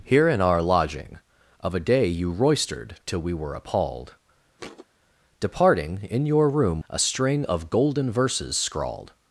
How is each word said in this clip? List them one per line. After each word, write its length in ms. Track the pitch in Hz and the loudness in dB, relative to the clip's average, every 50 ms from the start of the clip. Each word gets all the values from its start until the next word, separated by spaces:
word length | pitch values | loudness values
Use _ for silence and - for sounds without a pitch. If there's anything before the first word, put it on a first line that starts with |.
| - | 2
Here 240 | - 123 139 160 | 4 4 6 6
in 140 | 165 139 101 | 4 4 4
our 200 | 92 90 87 85 | 4 4 4 4
lodging 580 | 85 87 90 87 78 73 71 71 58 - - - _ _ _ _ _ _ _ _ | 4 2 2 2 2 0 -4 -10 -12 -14 -18 -20 _ _ _ _ _ _ _ _
of 160 | - 95 87 | -8 -4 -4
a 40 | 92 | -2
day 280 | 80 - 123 135 117 | 2 2 2 4 4
You 260 | 87 87 85 90 87 85 | 0 0 0 -2 -2 0
roistered 640 | 92 123 147 151 - - - 73 64 57 - - - _ | 2 2 2 2 2 0 -4 -6 -12 -12 -14 -18 -14 _
till 140 | - - 87 | -6 -6 -4
we 160 | 80 87 87 | -4 -4 -4
were 180 | 80 78 71 69 | -4 -6 -8 -8
appalled; 640 | - _ - - 101 82 67 62 62 62 - - _ _ _ _ _ _ _ _ _ - - - - - _ _ _ _ _ _ _ _ _ _ _ | -10 _ -2 0 0 0 0 -4 -10 -14 -16 -20 _ _ _ _ _ _ _ _ _ -18 -18 -18 -20 -20 _ _ _ _ _ _ _ _ _ _ _
Departing, 680 | - 101 - - 175 190 151 87 73 78 90 98 104 - | -6 -6 0 2 4 4 4 2 -2 -4 -6 -8 -8 -4
in 160 | 107 127 147 | -2 -2 0
your 240 | 147 151 151 151 143 | 2 2 2 2 2
room 320 | 139 151 131 92 82 80 - _ | 2 2 2 2 0 -2 -4 _
A 80 | - | -4
string 480 | - - - - - 131 131 143 147 143 | -2 -2 -2 0 0 0 0 0 0 0
of 240 | - 90 82 82 78 | -2 -2 -4 -2 -2
golden 400 | - 107 139 151 135 143 135 127 | 0 2 2 2 0 -2 -2 -2
verses 480 | 104 123 127 123 - - - 62 67 | 0 0 0 0 -2 -4 -6 -4 -4
scrawled. 560 | - - - - 78 69 62 55 53 50 - _ _ _ _ | -4 -4 -4 -4 -4 -4 -4 -6 -10 -14 -18 _ _ _ _